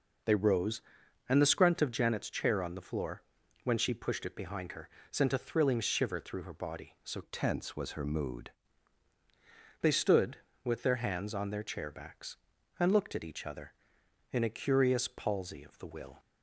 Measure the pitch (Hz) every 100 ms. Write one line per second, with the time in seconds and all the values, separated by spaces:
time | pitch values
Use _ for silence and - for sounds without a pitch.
0 | _ _ - 107 101 92 98 113 - -
1 | _ _ - 143 143 - 180 175 139 117
2 | 117 110 - - 127 104 87 90 - 110
3 | 85 87 _ _ _ _ 123 117 - 117
4 | - 117 95 - 90 98 87 82 82 -
5 | - - 135 131 - 160 143 120 - -
6 | 127 87 - 95 87 82 85 82 80 _
7 | - 101 - - 127 71 - - 71 -
8 | 73 78 69 58 58 _ _ _ _ _
9 | _ _ _ _ _ - - _ 160 139
10 | - 156 101 - _ _ 123 117 131 123
11 | 117 90 101 101 101 104 107 - 76 76
12 | 76 - - - _ _ _ _ 175 202
13 | - - 85 - 78 73 73 _ _ _
14 | _ _ _ 127 113 - - 135 131 123
15 | - - - 101 87 76 76 _ 85 80
16 | 67 71 _ _